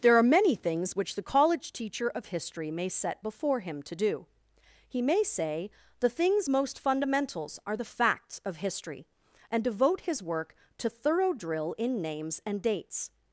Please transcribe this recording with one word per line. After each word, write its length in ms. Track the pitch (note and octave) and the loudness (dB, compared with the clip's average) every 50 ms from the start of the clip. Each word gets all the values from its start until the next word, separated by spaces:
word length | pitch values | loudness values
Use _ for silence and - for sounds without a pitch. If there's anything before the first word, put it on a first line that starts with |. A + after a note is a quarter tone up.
There 160 | - A#3+ A#3 | 8 8 8
are 60 | A#3 A#3 | 8 8
many 320 | A#3+ C#4+ F#4 G#4+ F#4 A#3 | 8 6 6 6 4 2
things 400 | - - F3 E3 E3 F3+ F3+ - | 2 0 -2 0 0 -2 -2 -2
which 180 | F#3+ F#3+ - - | -4 -4 -4 -6
the 80 | - | -8
college 500 | F#3 - - C#4 D4 E4 E4+ C#4 - - | -8 2 4 6 6 6 4 0 -4 -12
teacher 380 | - - A#3 G#3 - - A#3+ A#3 | -10 -10 -10 -8 -6 -2 -4 -2
of 180 | - A#3+ A3+ | -2 -4 -8
history 440 | - F#3 E3 - - - E3 D#3+ D#3 | -4 -6 -6 -6 -6 -8 -6 -6 -4
may 180 | D#3+ E3+ F3+ F#3 | -4 -4 -4 -4
set 320 | - - - - - _ | -4 -4 -4 -4 -4 _
before 380 | - A3 - - - D4 C4+ A#3+ | -8 -10 -8 -2 0 0 0 0
him 240 | F3+ F3 D3+ C#3+ C#3 | -2 -6 -8 -8 -8
to 120 | - E3+ | -10 -4
do: 300 | D#3+ G#3 G#3 E3+ C3+ - _ _ _ _ _ _ _ _ _ _ _ _ _ | -2 0 0 0 -2 -8 _ _ _ _ _ _ _ _ _ _ _ _ _
He 120 | - B3 | -4 -2
may 220 | A#3+ C4 E4 G#4 G#4 | 0 2 2 2 2
say, 460 | - - - D#3+ D#3 D3+ D#3+ F#3 G#3+ _ - - _ _ _ | 0 -2 -4 -2 -2 -2 -4 -6 -8 _ -20 -20 _ _ _
"the 100 | - A#3+ | 0 0
things 400 | - - E4+ F#4 G4+ G#4 F#4+ | 2 4 2 4 4 2 2
most 320 | C#4+ C4+ C4+ C#4 - - - | 2 2 2 0 0 -6 -4
fundamentals 800 | - C#4 C4+ C4+ C#4 C4+ C4+ C#4 C#4+ C4+ - F3 D3+ - - - _ | 0 0 0 2 0 0 0 0 0 -2 -4 -8 -8 -8 -10 -12 _
are 80 | - G#3+ | -6 -6
the 80 | G#3 A3+ | -6 -6
facts 560 | - - - A#3+ A3 E3 - _ _ - - _ | -10 -2 2 2 2 2 0 _ _ -18 -10 _
of 120 | G3 E3+ | -10 -8
history," 500 | D3+ F3 F#3+ - - - E3+ C#3+ - - _ _ _ _ _ _ _ - _ | -4 -4 -4 -4 -4 -10 -10 -12 -12 -16 _ _ _ _ _ _ _ -10 _
and 100 | A3+ A#3 | -4 -2
devote 400 | A3 B3 G#3+ G3 C4 D4+ F#4 - | 0 -2 2 4 4 4 4 0
his 220 | - - D#4 A#3+ G3 | -2 -4 -4 -4 -4
work 320 | D#3+ E3 D#3+ D#3+ - _ _ _ _ _ | -4 -4 -4 -4 -6 _ _ _ _ _
to 120 | - - A3+ | -6 -6 -6
thorough 440 | - _ - D4 D#4+ F4+ F#4+ F#4 E4 | -6 _ 0 0 2 2 2 0 0
drill 420 | A3 F3 E3 D#3+ D#3+ D#3 E3 - | -2 -4 -4 -2 -2 -2 -4 -4
in 240 | - A3+ B3+ C4 G#3+ | -4 -4 -2 -2 -2
names 400 | E3 D#3+ D3+ D3+ D#3 D#3+ D#3+ - _ | -4 -4 -4 -6 -6 -8 -8 -8 _
and 160 | G#3 G3+ G3+ | -6 -6 -2
dates. 500 | F3 A3+ G#3+ E3+ - _ - - - - _ _ _ _ | -2 -2 -2 -2 -6 _ -10 -10 -10 -12 _ _ _ _